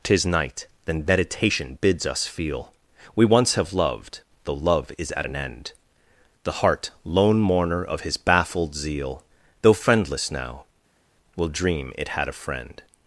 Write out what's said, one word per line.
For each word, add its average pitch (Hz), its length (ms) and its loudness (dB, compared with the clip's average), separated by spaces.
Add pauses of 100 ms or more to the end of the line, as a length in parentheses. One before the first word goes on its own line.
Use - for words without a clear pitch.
'Tis 98 220 2
night, 82 400 -2 (200)
then 80 220 -4
Meditation 92 720 -2
bids 95 280 0
us - 180 -4
feel 73 480 -8 (420)
We 110 80 6
once 117 300 6
have 90 180 -2
loved, 71 500 -2 (240)
though 73 100 -4
love 76 420 0
is 85 140 -8
at - 160 -6
an - 100 -8
end: 64 380 -10 (720)
The - 80 -2 (100)
heart, - 280 2 (120)
lone 101 380 4
mourner 90 420 2
of - 180 -6
his 80 160 -6
baffled 87 580 2
zeal, 71 500 -6 (360)
Though 110 120 8
friendless 107 580 0
now, 64 360 -10 (680)
will 85 120 -2
dream 78 500 -2
it 76 100 -6
had 71 200 -4
a - 40 -8
friend. 67 500 -10 (240)